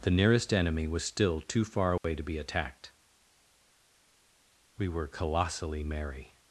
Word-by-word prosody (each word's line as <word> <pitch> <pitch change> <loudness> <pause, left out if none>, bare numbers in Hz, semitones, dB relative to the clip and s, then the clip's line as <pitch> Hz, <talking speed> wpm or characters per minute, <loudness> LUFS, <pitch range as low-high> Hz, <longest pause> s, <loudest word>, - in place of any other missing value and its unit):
The - - +1
nearest 105 +7 +6
enemy 85 -6 +2
was 85 0 -2
still 85 -7 +2
too 110 +9 +1
far 100 -4 +1
away 85 -2 -1
to 80 - -7
be 80 +1 -5
attacked. 75 - -5 1.9
We 100 - 0
were 85 -3 -4
colossally 80 -1 -2
merry. 75 -3 -7
85 Hz, 140 wpm, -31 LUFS, 80-95 Hz, 1.9 s, nearest